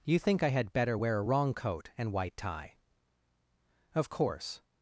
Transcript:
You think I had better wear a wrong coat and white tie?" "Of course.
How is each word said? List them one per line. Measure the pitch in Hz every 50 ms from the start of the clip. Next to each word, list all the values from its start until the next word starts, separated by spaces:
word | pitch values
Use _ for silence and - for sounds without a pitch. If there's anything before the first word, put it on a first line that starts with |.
| _
You | 143 165 175
think | - 208 202 175
I | 165 143
had | 131 131 117 98 _
better | 131 120 117 117
wear | 107 117 117 110
a | 104
wrong | 101 110 131 143 143 139 127
coat | - - 110 87 80 - - _
and | - 117 110 98
white | 98 92 87 _
tie?" | - - 98 82 78 76 - _ _ _ _ _ _ _ _ _ _ _ _ _ _ _ _ _ _ _ _ _ _ _ _ _
"Of | 160 147 -
course. | - - 156 107 78 - - - - - _ _ _ _